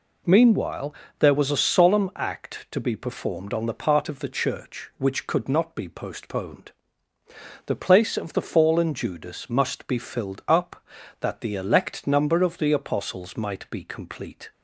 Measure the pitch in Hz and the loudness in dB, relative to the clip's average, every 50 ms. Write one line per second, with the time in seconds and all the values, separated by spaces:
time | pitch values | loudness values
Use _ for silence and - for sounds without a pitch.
0 | _ _ _ _ _ 170 180 220 247 240 208 131 87 80 78 82 131 151 - - | _ _ _ _ _ 6 6 8 8 6 6 4 0 -2 -4 -6 -8 -10 -10 -14
1 | - - _ _ - 143 143 139 143 131 147 - - - - - 175 180 202 214 | -20 -20 _ _ 4 4 6 4 2 0 0 -2 -2 2 6 6 6 6 6 4
2 | 196 185 _ - 131 98 90 - - - - - - _ - - 117 123 110 - | 2 0 _ -6 -6 -6 -6 -8 -12 -16 -16 -16 -14 _ -6 -2 -2 -2 -4 -2
3 | - 123 - - - 110 92 87 98 101 120 113 113 113 117 _ - 156 147 151 | -6 -8 -8 -4 -4 -4 -4 -4 -6 -4 -4 -2 -2 -4 -4 _ 2 2 2 2
4 | - - 147 - - 131 - - - 139 107 - - - - - - - _ _ | 2 -2 -8 -8 -8 -8 -4 -2 -2 -2 -2 -4 -10 -14 -16 -16 -16 -16 _ _
5 | 135 135 131 - - - - 151 113 - 135 156 165 - _ - 98 85 _ - | -2 0 0 -2 -6 -2 -2 -2 0 2 0 0 0 -2 _ -8 -8 -8 _ -10
6 | 110 95 - - - _ - 120 95 82 73 65 - - _ _ _ _ _ _ | -10 -10 -10 -12 -12 _ -6 -4 -4 -6 -12 -16 -18 -20 _ _ _ _ _ _
7 | _ _ _ _ _ _ - - - - - - _ - 123 - - - 185 214 | _ _ _ _ _ _ -20 -20 -20 -20 -20 -18 _ -4 -4 -4 6 6 6 6
8 | 226 - - 196 170 165 - - - - - 165 156 160 165 170 170 160 147 - | 6 2 -4 -6 -6 -4 -4 -4 -4 2 2 4 4 4 2 2 0 0 -2 -2
9 | - 101 90 82 90 92 90 - - - 117 131 135 - - - - - 131 120 | -4 -4 -4 -6 -10 -12 -12 -14 -8 -2 0 0 0 0 -4 -12 -6 -6 -6 -4
10 | - - - 120 104 98 98 - _ - 160 180 180 _ - - _ _ - - | -4 -6 -6 -6 -6 -6 -8 -8 _ 2 2 2 2 _ -20 -20 _ _ -20 -20
11 | - - - _ - 110 - _ - 107 104 95 92 98 127 180 - - - - | -20 -20 -10 _ -6 -6 -4 _ -6 -4 -4 -2 0 2 2 2 2 0 -14 -6
12 | _ 143 143 143 151 147 165 175 185 170 - - 160 147 151 139 - - 117 101 | _ 0 2 2 2 2 2 2 0 0 -2 -2 0 0 0 0 -2 -2 -4 -4
13 | - - - 95 90 87 - - 107 104 98 - - _ - 95 - - - - | -4 -6 -8 -8 -10 -8 -6 -6 -4 -4 -6 -8 -8 _ -8 -8 -8 -10 -12 -12
14 | 87 82 - - 98 82 80 _ - - _ _ | -10 -12 -10 -12 -10 -12 -12 _ -20 -20 _ _